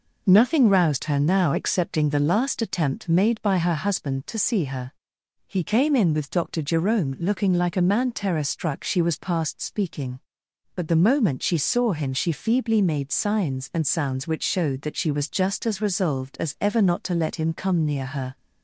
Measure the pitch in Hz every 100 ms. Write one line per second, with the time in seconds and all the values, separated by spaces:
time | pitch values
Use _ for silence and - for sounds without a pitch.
0 | _ _ - 190 247 320 226 190 165 139
1 | - 143 147 190 165 151 - - 170 160
2 | 151 143 147 202 269 - 214 - 143 165
3 | - 170 214 226 202 190 170 151 190 190
4 | 139 135 - 220 - 220 135 131 127 _
5 | _ _ _ _ _ 190 165 226 302 277
6 | 175 151 147 175 165 - 143 165 180 226
7 | 139 131 170 208 190 180 175 180 180 214
8 | 254 - 196 160 147 - 165 139 - 180
9 | 170 - - 170 160 - - - 185 -
10 | 127 127 _ _ _ _ _ - 156 160
11 | 190 294 202 131 - 160 - 240 247 151
12 | 139 131 175 151 - 247 233 220 185 151
13 | 139 - 208 214 165 131 - 165 151 -
14 | 139 131 160 160 - 190 156 135 151 -
15 | 160 143 143 - 190 - 233 202 208 -
16 | 175 135 131 - 165 - 202 226 190 175
17 | - 170 160 - 160 160 196 180 156 143
18 | 131 135 131 - _ _